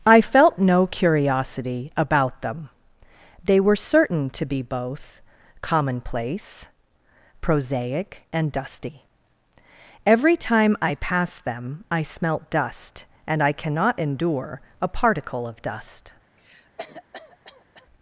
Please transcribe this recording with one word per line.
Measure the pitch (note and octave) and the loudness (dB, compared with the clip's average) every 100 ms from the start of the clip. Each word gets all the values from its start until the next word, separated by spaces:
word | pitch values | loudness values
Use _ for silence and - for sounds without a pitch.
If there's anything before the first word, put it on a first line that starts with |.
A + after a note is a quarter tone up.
"I | A3 A3+ | 8 6
felt | A3 C4 D#4+ - | 8 6 6 6
no | F#3+ F3+ F#3 | 2 4 2
curiosity | - F3 D#3 C#3+ C3 C3 - B2 B2 B2+ | 2 2 2 2 0 0 -2 -4 -6 -6
about | - C#3 D3+ C3 - | -4 2 2 2 -4
them; | A#2+ C#3 D3 _ _ _ _ _ - - | -8 -8 -14 _ _ _ _ _ -20 -8
they | - G3 | 2 4
were | G3 | 4
certain | G#3 - D4+ D#4+ E3 C3+ | 2 4 4 4 0 -4
to | - C#3 | -4 -4
be | C#3 | -4
both | B2 B2+ B2 C#3 - - - _ _ - | -6 -8 -6 -10 -14 -20 -20 _ _ -14
commonplace, | - D#3+ C#3 B2 - A#2+ A#2+ F#3 - - - _ _ _ _ _ _ _ | -2 0 0 -4 -6 -6 -4 -8 -8 -12 -14 _ _ _ _ _ _ _
prosaic | - D3+ B2+ C3+ B2 C#3+ G3+ - _ | 0 0 0 -4 -4 -6 -8 -14 _
and | E3 D#3 | -4 -2
dusty: | C3+ C#3 - B2 C3+ _ _ _ _ _ _ _ - - - | -4 -4 -6 -6 -14 _ _ _ _ _ _ _ -20 -20 -4
every | - A#3 D4+ | 4 4 4
time | E4+ - A3+ G#3+ G#3 | 2 2 2 4 2
I | D#3+ | -2
passed | D3 - F3+ F3 - | -4 -2 -2 -2 -4
them | - A#2+ B2 D3+ - | -6 -6 -8 -10 -4
I | E3 | -4
smelt | D3+ - E3 D#3 - | -2 -2 -2 -4 -2
dust | D#3+ B2 - - - - _ - | -4 -2 -4 -6 -8 -20 _ -4
and | D#3 | 0
I | D3 | 0
cannot | D3 D#3 D3+ G#3 - | 0 -4 0 0 0
endure | D3+ C3+ E3+ C#3 C#3+ B2+ - _ | -4 -2 -2 -4 -6 -14 -18 _
a | F#3 | -6
particle | - A#3+ D#3+ - B2+ | 0 0 0 -6 -8
of | A#2 A2 | -8 -8
dust. | B2+ G#2+ - - - _ _ _ _ - _ - - - _ - D#5 _ - C5+ _ - B4+ _ | -10 -8 -10 -12 -14 _ _ _ _ -20 _ -18 -18 -18 _ -20 -20 _ -20 _ _ -20 _ _